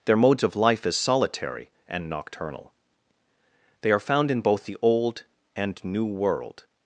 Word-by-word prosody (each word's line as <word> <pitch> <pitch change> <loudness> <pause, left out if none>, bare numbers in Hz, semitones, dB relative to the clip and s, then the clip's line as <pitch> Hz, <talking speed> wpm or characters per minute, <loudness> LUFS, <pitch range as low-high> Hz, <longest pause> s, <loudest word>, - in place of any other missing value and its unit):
Their 110 - +5
modes 130 +3 +5
of - - +1
life 110 +1 +3
is 90 0 +1
solitary 130 0 -1 0.2
and 85 -2 -6
nocturnal. 75 -2 -9 1.1
They 110 - +2
are 105 - +5
found 140 +6 +1
in 120 -3 0
both 105 -2 +1
the 100 -3 -10
old 115 0 +2 0.3
and 100 -1 -5
new 105 +4 -2
world. 100 -2 -3
110 Hz, 160 wpm, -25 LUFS, 100-120 Hz, 1.1 s, Their